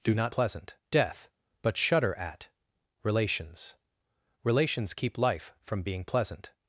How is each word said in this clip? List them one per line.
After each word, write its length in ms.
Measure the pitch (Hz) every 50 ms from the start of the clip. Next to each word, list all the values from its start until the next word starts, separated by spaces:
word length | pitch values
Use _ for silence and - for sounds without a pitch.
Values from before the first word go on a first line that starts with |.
| _
Do 120 | 120 107
not 180 | 110 113
pleasant 480 | 120 - - 123 104 - 82 - - - _ _ _
Death, 400 | - 151 120 82 - - - _ _ _ _ _ _ _
but 160 | - 117 101
shudder 360 | - - - 170 160 127 98 87
at 300 | - 90 82 - _ - _ _ _ _ _ _ _ _ _ _ _ -
Relations. 720 | 107 104 113 110 101 - - 85 78 80 - - - - _ _ _ _ _ _ _ _ _ _ _ _ _ _
Relations 500 | 117 117 135 160 147 - 135 110 95 -
keep 240 | - - 117 _
life 360 | - 120 127 - 80 - - _ _
from 200 | _ - 110 98
being 220 | 87 98 92 92 90
pleasant. 480 | - - 127 107 - 85 82 - - _ _ _